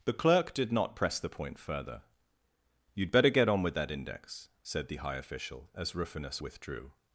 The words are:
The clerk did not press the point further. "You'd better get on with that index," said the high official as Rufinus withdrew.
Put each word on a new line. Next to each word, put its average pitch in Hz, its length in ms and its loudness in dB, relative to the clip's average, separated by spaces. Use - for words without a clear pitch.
The 123 80 2
clerk 170 420 4
did 123 160 0
not 113 260 2
press - 240 0
the - 80 -6
point 71 320 -8
further. 67 440 -6
"You'd 95 180 -2
better 127 180 8
get 123 200 6
on 98 120 4
with 87 120 0
that 76 180 -2
index," - 560 -10
said 73 240 -4
the 73 100 -8
high 69 200 -6
official 65 580 -10
as 90 180 -6
Rufinus 78 480 -6
withdrew. 69 540 -10